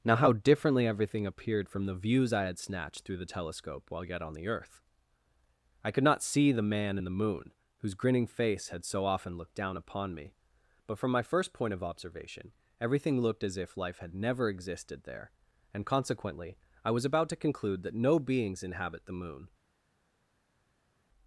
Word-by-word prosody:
Now 115 -1 +7
how 125 0 +8
differently 135 +2 +6
everything 105 -1 0
appeared 105 +1 -2
from 100 0 -3
the 95 - -3
views 120 +6 +3
I 100 -4 +3
had 90 -1 -4
snatched - - -7
through 95 - -5
the 90 - -8
telescope 85 -3 -8
while 85 - -6
yet 90 -1 -6
on 80 -1 -9
the 80 +2 -9
Earth. - - -5 1.0
I - - -1
could 135 - +2
not 150 0 +7
see 145 0 +6
the 115 -5 +1
"Man 105 -1 +1
in 95 - -2
the 90 - -5
Moon," 100 0 -2 0.3
whose 105 -3 -4
grinning 125 +1 +3
face 105 -3 0
had 85 0 -10
so 95 -1 -1
often 95 -2 -1
looked 85 0 -13
down 95 -3 -3
upon 100 -3 -6
me, 75 -2 -14 0.5
but 110 -2 -5
from 130 - +1
my 125 -1 +4
first 175 - 0
point 115 -4 -2
of 95 0 -7
observation 85 -1 -10 0.3
everything 140 +3 +2
looked 110 -2 0
as 100 -2 -2
if 90 0 -7
life 90 -1 -5
had 90 -1 -13
never 120 +3 +1
existed 90 -3 -8
there - - -13 0.4
and, 100 0 -5
consequently, 135 -1 -2 0.3
I 110 - +3
was 120 +3 +1
about 155 +2 +3
to 170 - -4
conclude 105 - -1
that - - -6
no 135 +9 +5
beings 120 -9 -1
inhabit 90 -2 -6
the - - -11
Moon. 85 -6 -10
105 Hz, 190 wpm, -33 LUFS, 90-125 Hz, 1.0 s, how